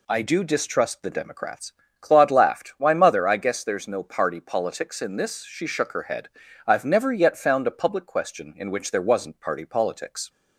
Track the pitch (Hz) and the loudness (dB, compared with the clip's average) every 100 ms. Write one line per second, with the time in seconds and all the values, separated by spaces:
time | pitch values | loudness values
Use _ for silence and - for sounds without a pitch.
0 | - 113 110 170 170 147 - - 117 - | -2 -4 0 0 0 -2 0 0 0 -4
1 | 92 78 - - - - - _ _ _ | -8 -8 -10 -10 -10 -10 -18 _ _ _
2 | - 151 147 131 87 - - _ 143 160 | 6 6 8 6 4 2 -14 _ 0 6
3 | 180 104 90 104 123 - - 101 - 98 | 6 6 0 0 0 -4 -6 -6 -6 -8
4 | 90 - 92 85 - 95 90 - - - | -6 0 0 0 -6 -4 -4 -6 -10 -8
5 | 110 101 220 - - - 160 - 120 - | -8 -6 -6 -8 -16 -10 -8 -4 -4 -4
6 | - 58 - _ - - - 107 131 202 | -8 -10 -10 _ -20 -10 0 0 2 0
7 | 262 226 165 - 151 135 120 - 175 196 | 0 2 2 2 0 0 0 -2 -4 -4
8 | - - 82 - 76 78 98 98 - 98 | -6 -6 -6 -14 -18 -12 -6 -6 -4 -4
9 | 92 113 80 - - 73 80 117 107 - | 0 0 -2 -10 -8 -8 -4 -2 -2 -4
10 | - - - _ _ | -14 -12 -14 _ _